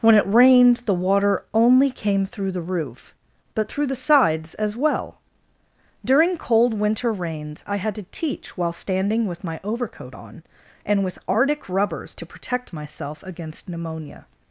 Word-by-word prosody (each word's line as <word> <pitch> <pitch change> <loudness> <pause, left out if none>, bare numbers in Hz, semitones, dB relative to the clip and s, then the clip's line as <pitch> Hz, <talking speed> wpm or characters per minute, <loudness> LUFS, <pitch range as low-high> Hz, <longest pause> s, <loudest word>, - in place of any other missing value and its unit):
When 225 -1 +7
it 210 - +5
rained 245 +3 +7
the 205 - +2
water 200 +2 +2
only 250 +5 +5
came 200 -5 0
through 195 -2 -4
the 180 -1 -4
roof, 165 -8 -5 0.4
but 215 - -1
through 290 0 -2
the 270 - -2
sides 235 - +2
as 210 0 -2
well. 295 +5 -1 0.9
During 320 +7 +4
cold 235 -3 +3
winter 215 +2 0
rains 155 -5 -6
I 205 - -1
had 210 +2 -2
to 210 - -6
teach 285 - -5
while 170 -1 -1
standing 200 +5 -1
with 175 0 -7
my 165 -2 -5
overcoat 210 - -5
on 115 +5 -13 0.4
and 200 -1 +1
with 185 -1 -5
arctic 270 +7 +1
rubbers 195 +3 -2
to - - -6
protect 250 -5 -5
myself 150 -1 -8
against 170 -3 -8
pneumonia. 165 -3 -7
200 Hz, 160 wpm, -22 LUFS, 175-240 Hz, 0.9 s, When